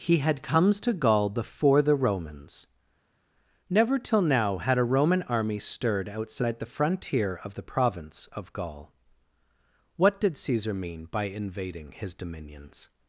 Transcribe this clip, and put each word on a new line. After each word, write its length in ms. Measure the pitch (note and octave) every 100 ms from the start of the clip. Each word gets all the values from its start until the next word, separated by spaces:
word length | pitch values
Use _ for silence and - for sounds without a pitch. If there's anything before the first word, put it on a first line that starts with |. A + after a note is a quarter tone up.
He 140 | - E3+
had 240 | C#3+ C#3+
comes 380 | - D#3+ F#3+ G3+
to 140 | -
Gaul 360 | F#3 B2 G#2+ G#2
before 540 | A2 A2 - D3 C#3
the 100 | C#3+
Romans. 720 | C#3+ B2 G2 D#2 D2 C#2+ - - _ _ _ _ _ _ _ _ _ _
Never 300 | F#3 A3+ C4+
till 240 | - A3
now 340 | E3 C3 G#2 F#2+
had 220 | A#2 B2+
a 60 |
Roman 380 | A#2+ C3 D#3 F#3
army 360 | - A#2 A2 G#2+
stirred 480 | - - A#2+ G2+ F#2+
outside 520 | G#2+ A2+ - A#2+ A#2
the 60 | A2
frontier 720 | - D3+ F#3 - C3 G2+ F2+
of 120 | G2+ -
the 60 |
Province 640 | - - B2 F#2 D2+ - -
of 220 | - F2+
Gaul. 400 | - E2+ D2 D2+ _ _ _ _ _ _ _ _ _ _ -
What 200 | F#3+ -
did 200 | G#3 D3
Caesar 340 | - A#2 G#2+
mean 380 | G2 F2+ E2 D#2+
by 120 | G#2+
invading 680 | G#2 G2+ G#2 F#2 F#2+ E2+ D2+
his 220 | - G2
dominions? 760 | - F2 D#2+ D2+ D2 C#2+ - - _